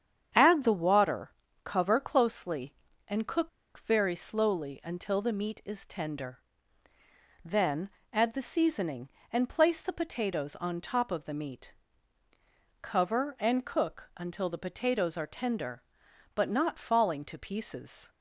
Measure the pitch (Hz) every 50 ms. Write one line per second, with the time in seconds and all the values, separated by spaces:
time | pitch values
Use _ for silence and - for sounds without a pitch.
0 | _ _ _ _ _ _ _ 214 262 320 359 302 247 233 214 175 165 180 196 208
1 | 202 175 127 98 - - _ _ _ _ _ _ _ - - 190 180 185 214 277
2 | - - - 262 240 226 - - - 185 165 139 123 - _ _ _ _ _ _
3 | _ - 202 214 220 - - 330 320 - _ _ _ _ _ - _ - 226 220
4 | 202 185 175 - - - - 220 220 214 196 170 147 139 139 - - 165 175 175
5 | - - 196 196 208 233 214 196 208 214 220 - _ - 214 202 - - - -
6 | 160 156 151 139 135 127 127 _ _ _ _ _ _ _ _ _ _ _ _ _
7 | _ _ _ _ _ _ _ _ - 165 180 214 190 156 143 151 190 196 _ _
8 | _ _ - 214 226 226 - 269 247 - - 330 330 330 311 - 185 160 139 120
9 | 131 - _ _ _ _ - 240 254 247 - - 311 339 320 - - - 339 -
10 | 330 - - - 220 196 180 156 139 147 - - 175 175 175 170 - - - 247
11 | 240 - 185 156 - - 147 147 151 139 127 - - - _ _ _ _ _ _
12 | _ _ _ _ _ _ _ _ _ _ _ _ _ _ _ _ - - - 190
13 | 180 180 220 240 277 294 269 - 208 226 247 254 247 - - 320 202 160 - -
14 | - _ _ - 175 175 170 - 190 175 170 - - 185 - - - 254 247 214
15 | 185 170 160 175 151 - - - 254 247 233 190 151 123 120 120 _ _ _ _
16 | _ _ _ _ _ _ _ - 196 127 202 254 320 339 - - - - 226 233
17 | 226 185 156 143 147 - - 151 - - 196 214 214 - - 127 113 - - -
18 | - - _ _